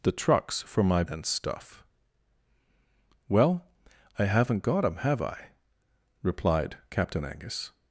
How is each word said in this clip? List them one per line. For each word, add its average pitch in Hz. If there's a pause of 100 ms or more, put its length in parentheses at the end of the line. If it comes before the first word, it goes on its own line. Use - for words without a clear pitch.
"The 101
trucks -
for -
my 90
and 80
stuff." - (1400)
"Well, 156 (500)
I 104
haven't 110
got 175
'em, 87
have 135
I?" - (720)
replied 82 (120)
Captain 85
Angus. - (200)